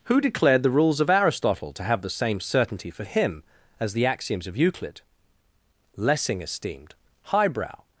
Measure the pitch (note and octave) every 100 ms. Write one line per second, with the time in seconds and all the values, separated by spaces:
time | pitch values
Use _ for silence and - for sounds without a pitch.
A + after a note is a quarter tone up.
0 | - C4 C4+ - D#3 C3 B2+ C3+ D#3+ C#3+
1 | D3+ F#3+ G3 - A2+ G2 D2+ - F#2+ A2+
2 | F#2 - A#2 G2+ - C3+ A#2 G2+ F2+ -
3 | G#2+ A3 D3+ D2+ _ _ _ _ A2 G#2
4 | B2 C3 - G2 F#2 F#2+ F3 - D#2 -
5 | _ _ _ _ _ _ _ _ _ -
6 | A2+ D3+ - F#2+ E2+ - F#2+ C#2 D2+ -
7 | _ _ - G3+ G3+ A#2 F#2+ - _ _